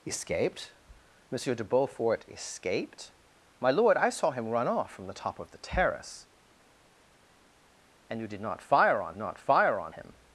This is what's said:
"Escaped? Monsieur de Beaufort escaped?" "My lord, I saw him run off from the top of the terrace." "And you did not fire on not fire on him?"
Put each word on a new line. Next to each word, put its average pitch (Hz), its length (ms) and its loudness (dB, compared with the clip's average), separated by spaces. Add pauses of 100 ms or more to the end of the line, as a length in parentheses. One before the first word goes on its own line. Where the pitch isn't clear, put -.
"Escaped? - 680 -4 (560)
Monsieur 127 260 -2
de 113 80 -6
Beaufort 117 640 0
escaped?" - 840 -6 (480)
"My 127 120 4
lord, 190 260 6
I 185 120 4
saw 180 220 0
him 120 180 -4
run 117 180 2
off 208 240 -2
from 92 160 -12
the 95 60 -10
top - 260 -6
of 85 120 -12
the - 60 -20
terrace." - 680 -2 (1800)
"And 113 100 -6
you 110 80 -6
did 101 120 -10
not 104 220 -6
fire 147 400 4
on 85 140 -8
not 101 220 -6
fire 147 400 4
on 80 140 -8
him?" - 240 -18 (200)